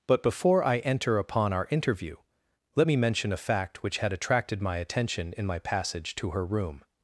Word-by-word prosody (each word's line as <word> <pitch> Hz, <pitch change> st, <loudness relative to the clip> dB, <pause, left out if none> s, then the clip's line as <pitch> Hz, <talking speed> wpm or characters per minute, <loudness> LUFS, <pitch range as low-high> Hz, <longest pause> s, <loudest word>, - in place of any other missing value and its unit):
But 130 Hz, -, +4 dB
before 180 Hz, +9 st, +4 dB
I 120 Hz, -, +3 dB
enter 125 Hz, -3 st, +1 dB
upon 105 Hz, 0 st, +1 dB
our 95 Hz, 0 st, -1 dB
interview, 120 Hz, -, -1 dB, 0.6 s
let 155 Hz, +3 st, +6 dB
me 155 Hz, -3 st, +4 dB
mention 115 Hz, -4 st, +2 dB
a 95 Hz, -, -2 dB
fact 95 Hz, 0 st, -2 dB
which 100 Hz, -, -2 dB
had 105 Hz, -4 st, -1 dB
attracted 110 Hz, 0 st, 0 dB
my 90 Hz, -3 st, -2 dB
attention 90 Hz, -2 st, -3 dB
in 105 Hz, -, -4 dB
my 85 Hz, -3 st, -3 dB
passage 85 Hz, -2 st, -3 dB
to -, -, -4 dB
her 95 Hz, -2 st, -3 dB
room. 90 Hz, -8 st, -4 dB
105 Hz, 195 wpm, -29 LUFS, 95-125 Hz, 0.6 s, let